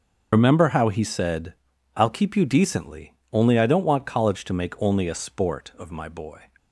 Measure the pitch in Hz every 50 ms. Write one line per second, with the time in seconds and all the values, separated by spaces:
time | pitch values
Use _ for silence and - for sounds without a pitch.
0 | _ _ _ _ _ _ - 110 117 127 147 160 170 147 - 147 120 110 95 110
1 | 107 - - - 92 85 82 80 80 - - _ _ _ _ _ _ _ _ 104
2 | 110 113 - - 208 190 - 214 180 120 123 139 196 - - 95 71 69 76 78
3 | - - _ _ _ _ - 110 113 120 120 113 113 113 151 190 180 156 147 139
4 | 127 - - 123 113 107 95 - - - 95 90 90 87 - - 107 101 98 98
5 | 92 85 80 - - - _ - 98 87 76 65 _ - _ - 78 78 82 80
6 | 80 76 78 82 78 76 73 - - _ _ _ _ _